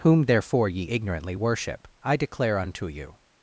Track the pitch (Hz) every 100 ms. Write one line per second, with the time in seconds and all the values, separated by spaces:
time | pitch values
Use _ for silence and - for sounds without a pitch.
0 | 165 160 131 113 - 131 107 92 87 117
1 | 104 82 90 92 113 113 - - - _
2 | 131 143 151 - 117 101 92 - 90 73
3 | 73 - _ _